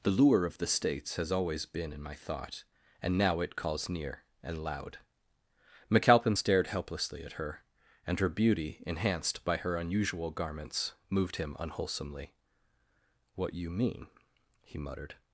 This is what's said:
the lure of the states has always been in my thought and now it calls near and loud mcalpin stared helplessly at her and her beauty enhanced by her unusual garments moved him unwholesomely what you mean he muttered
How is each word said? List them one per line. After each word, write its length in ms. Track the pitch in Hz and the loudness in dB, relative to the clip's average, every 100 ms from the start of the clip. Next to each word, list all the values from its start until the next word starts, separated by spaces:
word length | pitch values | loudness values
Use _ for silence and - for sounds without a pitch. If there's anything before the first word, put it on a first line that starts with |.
the 80 | 107 | 2
lure 340 | 98 143 110 87 | 6 8 8 4
of 100 | - | -2
the 80 | |
states 520 | 107 - 87 69 - - | -2 0 0 -2 -6 -4
has 140 | 82 | 0
always 360 | 92 87 78 - | 0 0 -2 -4
been 260 | 85 80 | -6 -6
in 100 | 71 | -8
my 140 | 73 | -10
thought 480 | 76 - 73 - - - _ _ _ | -10 -8 -8 -8 -14 -18 _ _ _
and 160 | 92 92 | 0 2
now 220 | 98 85 | 4 2
it 160 | 87 | -2
calls 320 | - 82 78 - | -2 -2 -2 -4
near 360 | 85 71 - _ _ | -4 -6 -8 _ _
and 180 | 73 82 | -8 -6
loud 360 | 78 71 67 - _ _ _ _ _ _ _ - _ | -6 -6 -10 -16 _ _ _ _ _ _ _ -20 _
mcalpin 480 | 107 - 120 113 | 4 8 8 6
stared 340 | 101 - 95 90 | 2 4 4 4
helplessly 540 | 95 - 82 - 82 | -4 -4 -6 -6 -8
at 120 | 80 | -10
her 260 | - 76 - _ _ _ _ - | -8 -8 -8 _ _ _ _ -4
and 120 | 87 | 0
her 100 | 95 | 0
beauty 520 | 87 113 104 76 - - | 4 4 4 0 -8 -8
enhanced 580 | 82 104 85 - - | -2 0 0 -4 -4
by 140 | - 82 | -2 -2
her 180 | 90 85 | -2 -2
unusual 540 | 85 101 101 87 82 | 0 0 0 -2 -6
garments 640 | 78 82 78 76 - - - _ | -4 -6 -6 -8 -6 -6 -10 _
moved 260 | 95 90 - | 0 0 -2
him 200 | 76 71 | -6 -4
unwholesomely 720 | 82 - 78 - 73 71 71 _ _ _ _ _ _ _ _ _ _ | -6 -4 -6 -6 -8 -8 -12 _ _ _ _ _ _ _ _ _ _
what 180 | - 87 | -6 -4
you 180 | 85 87 | -4 -4
mean 380 | 87 123 - - _ _ _ _ _ | 0 -2 -2 -14 _ _ _ _ _
he 140 | _ - | _ -8
muttered 380 | 71 67 71 - _ | -8 -8 -12 -16 _